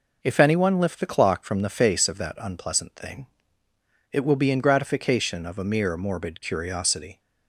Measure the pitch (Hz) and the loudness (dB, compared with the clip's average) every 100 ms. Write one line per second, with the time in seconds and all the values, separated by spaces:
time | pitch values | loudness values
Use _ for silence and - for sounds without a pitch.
0 | _ _ - - 147 165 185 185 175 - | _ _ -2 4 6 6 2 2 0 -2
1 | 185 - 101 90 - 98 101 - 120 87 | -4 4 4 4 -2 -2 -2 2 2 2
2 | - 95 80 - 107 87 - 80 - - | -2 -2 -8 -8 -10 -8 -4 -4 -6 -14
3 | 82 - 131 _ _ _ _ _ _ _ | -12 -12 -16 _ _ _ _ _ _ _
4 | _ 143 139 139 139 131 143 139 143 139 | _ -2 0 2 2 2 4 4 2 -2
5 | - 120 - 87 85 98 95 110 98 82 | 0 0 0 -6 -8 -6 -2 0 0 -2
6 | 98 90 85 80 - 82 85 90 87 - | -4 -4 -6 -10 -6 -6 -4 -4 -4 -4
7 | 78 - _ _ | -8 -20 _ _